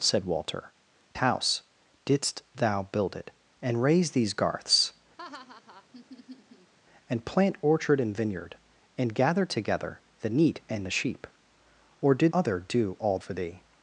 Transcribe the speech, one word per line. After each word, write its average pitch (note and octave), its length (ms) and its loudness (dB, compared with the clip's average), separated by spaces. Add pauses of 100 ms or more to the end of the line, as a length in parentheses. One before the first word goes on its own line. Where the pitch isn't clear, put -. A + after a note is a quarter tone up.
Said G2 220 2
Walter: - 460 -4 (440)
"House, - 460 0 (420)
didst - 380 0 (120)
thou G2+ 380 0
build G2+ 240 0
it, F2 140 -12 (320)
and A#2+ 200 0
raise D#3 300 4
these A2 220 0
garths, - 580 0 (2250)
and A#2 160 -2
plant F#3+ 340 2
orchard D3+ 400 2
and G#2+ 160 -2
vineyard, G2 400 -4 (400)
and A#2 180 -2
gather E3 300 2
together - 560 -4 (200)
the A2 100 -4
neat C3+ 380 2
and G2+ 180 -6
the F2+ 40 -8
sheep, - 360 -6 (760)
or C#3 140 4
did D#3+ 200 2
other A#2+ 280 0
do G2 400 -2
all G2+ 180 0
for - 160 -8
thee?" F2+ 300 -8 (180)